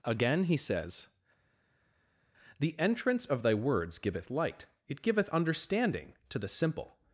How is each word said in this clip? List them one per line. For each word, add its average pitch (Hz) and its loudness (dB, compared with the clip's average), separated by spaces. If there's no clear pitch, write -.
Again 123 2
he 165 2
says, 87 -4
"The 160 0
entrance 233 2
of 127 0
Thy 110 6
words 104 0
giveth 92 -4
light; 147 -4
it - -10
giveth 214 2
understanding 165 -2
to - -8
the 98 -4
simple." - -4